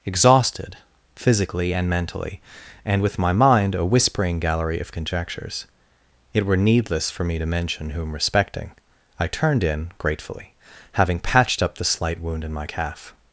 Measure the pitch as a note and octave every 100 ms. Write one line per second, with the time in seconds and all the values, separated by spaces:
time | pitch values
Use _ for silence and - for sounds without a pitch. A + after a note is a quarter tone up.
0 | - F#2 B2 C3 B2 - - - _ _
1 | _ - - G#2+ F#2+ F2 F2+ F2+ F2+ F2+
2 | F2 - - G2 - - - - G#2+ G2+
3 | G2+ - F2+ F#2+ C3+ A#2 G2 F#2 F2 B2
4 | - - F2+ E2+ E2 D#2+ D#2+ E2 - -
5 | D#2+ F2 E2+ - - - - _ _ _
6 | _ _ _ G#2+ G2+ F#2 G#2 A#2+ A2 D#2+
7 | - - F2 E2 D#2+ E2+ E2+ - D2+ D#2
8 | D#2 D2+ - G2+ G2 - - - _ _
9 | _ - E2 - D#3+ C3+ E2+ D2+ E2+ -
10 | D#2 D#2 - - - _ - - - -
11 | F2 F2 - B2+ B2 - F2+ - - -
12 | E2+ E2 E2 D#2+ D#2 D2+ D2+ - D#2 -
13 | - _ _